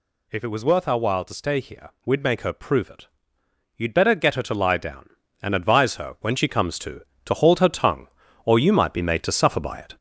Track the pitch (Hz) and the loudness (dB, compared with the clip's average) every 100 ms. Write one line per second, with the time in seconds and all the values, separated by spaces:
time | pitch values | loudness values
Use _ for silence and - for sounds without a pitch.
0 | _ _ _ 110 120 107 123 180 156 120 | _ _ _ -8 -6 -4 0 0 0 -2
1 | 113 92 87 - 143 143 - - - _ | 0 -2 -4 -8 -4 -4 -6 -20 -20 _
2 | - 139 139 117 95 - - 135 95 - | -2 -2 0 -2 -4 -8 -2 -2 -2 -14
3 | - _ _ _ _ _ _ _ 113 165 | -20 _ _ _ _ _ _ _ -2 2
4 | 208 196 151 131 - 107 92 87 82 67 | 2 2 0 -2 -4 -2 0 0 -4 -12
5 | - _ _ _ 101 98 87 127 127 - | -20 _ _ _ -4 -2 4 4 4 -2
6 | 69 - 107 127 147 120 87 - - 71 | -12 -6 -4 -2 -2 0 -2 -4 -10 -12
7 | - _ - - 156 175 180 - 110 71 | -18 _ -6 4 4 6 2 2 0 0
8 | - _ _ _ - 113 123 - 82 90 | -12 _ _ _ 2 4 4 4 2 0
9 | 87 82 - - 151 - 78 - - - | -2 -2 -2 0 0 0 -8 -12 -18 -20